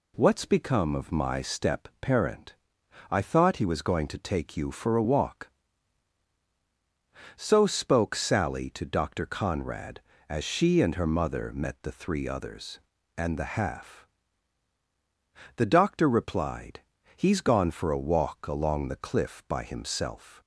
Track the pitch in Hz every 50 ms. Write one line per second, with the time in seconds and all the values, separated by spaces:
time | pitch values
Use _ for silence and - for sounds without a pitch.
0 | _ _ _ - 123 190 226 - - _ 208 185 - - 135 110 85 76 71 69
1 | 65 - - 78 67 65 64 67 67 - - - - 92 80 - _ - _ _
2 | - - 131 120 92 62 - - - - - _ _ _ _ _ _ _ _ -
3 | - - - 98 98 - - 160 175 185 180 - 110 87 82 78 - - 92 80
4 | 76 69 - 78 - - 104 87 76 - - 80 73 69 67 - - 117 113 113
5 | 110 113 139 135 87 - - _ - _ _ _ _ _ _ _ _ _ _ _
6 | _ _ _ _ _ _ _ _ _ _ _ _ _ _ _ _ _ _ _ _
7 | _ _ _ - - - - - - - 208 214 214 190 - - - - 147 120
8 | 104 - - - - - 131 107 85 69 65 65 65 65 _ - 87 71 - 87
9 | 78 - _ - 80 - - - 113 92 82 71 65 62 57 50 - - - -
10 | _ _ _ _ _ _ 76 78 73 - - - 170 170 175 170 131 87 78 90
11 | 87 80 80 85 85 80 - 62 57 57 64 67 - 64 65 _ - 76 - -
12 | - - 82 73 67 64 67 67 - 55 52 - - - - - _ _ _ _
13 | _ _ _ - 82 85 82 73 76 - - 117 107 78 60 - - - - -
14 | - _ _ _ _ _ _ _ _ _ _ _ _ _ _ _ _ _ _ _
15 | _ _ _ _ _ _ _ - - - _ - 120 101 160 170 196 208 - -
16 | 175 147 117 110 - - - 95 76 69 62 60 62 - _ - _ _ _ _
17 | _ _ _ - - 185 208 185 - - 120 104 90 85 - - - 80 73 69
18 | 67 73 85 82 73 - - _ - - 73 73 76 76 76 73 71 64 69 _
19 | - - - 113 65 - - - _ _ 78 65 58 - 65 58 - - - -
20 | - 62 55 - - - - - _